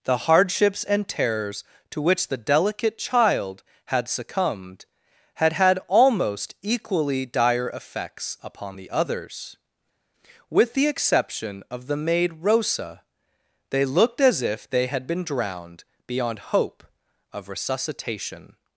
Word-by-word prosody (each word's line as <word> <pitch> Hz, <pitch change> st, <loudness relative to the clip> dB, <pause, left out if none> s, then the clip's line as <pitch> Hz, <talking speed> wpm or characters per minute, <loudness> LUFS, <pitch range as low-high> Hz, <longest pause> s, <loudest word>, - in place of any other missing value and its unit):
The 130 Hz, -1 st, +2 dB
hardships 195 Hz, +7 st, +4 dB
and 205 Hz, 0 st, 0 dB
terrors 110 Hz, -3 st, -2 dB, 0.3 s
to 150 Hz, -, -5 dB
which 180 Hz, +3 st, +2 dB
the 135 Hz, -, -3 dB
delicate 205 Hz, -, +1 dB
child 205 Hz, -, +1 dB, 0.2 s
had -, -, -1 dB
succumbed 95 Hz, -1 st, -3 dB, 0.5 s
had 160 Hz, 0 st, +3 dB
had 185 Hz, +2 st, +4 dB
almost 200 Hz, -, +3 dB
equally 175 Hz, -, -1 dB
dire 120 Hz, 0 st, +1 dB
effects -, -, -7 dB
upon 100 Hz, -1 st, -11 dB
the 95 Hz, -1 st, -15 dB
others. -, -, -4 dB, 0.9 s
With 235 Hz, 0 st, +3 dB
the 275 Hz, +2 st, +3 dB
exception 110 Hz, -, 0 dB
of 125 Hz, 0 st, -9 dB
the 145 Hz, 0 st, -2 dB
maid 165 Hz, +1 st, 0 dB
Rosa, 220 Hz, +2 st, +1 dB, 0.7 s
they 135 Hz, 0 st, +2 dB
looked 230 Hz, -, +2 dB
as 255 Hz, -8 st, +5 dB
if 105 Hz, +1 st, -3 dB
they 125 Hz, -1 st, +1 dB
had 130 Hz, -1 st, -4 dB
been 175 Hz, +2 st, -3 dB
drowned 90 Hz, -, -5 dB, 0.2 s
beyond 120 Hz, -3 st, -3 dB
hope -, -, -2 dB, 0.5 s
of -, -, -10 dB
resuscitation. -, -, -5 dB
150 Hz, 125 wpm, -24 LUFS, -, 0.9 s, as